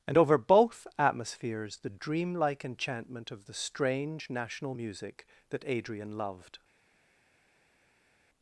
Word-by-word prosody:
And 145 - +3
over 155 -2 +9
both 215 +9 +6
atmospheres 115 -5 0
the - - -8
dreamlike 150 - -1
enchantment 125 -2 -6
of 105 -6 -14
the - - -17
strange 140 +2 -2
national 130 +2 -5
music 115 -7 -9 0.2
that - - -6
Adrian 110 -4 -5
loved. 95 -5 -8
130 Hz, 105 wpm, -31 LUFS, 110-150 Hz, 0.2 s, over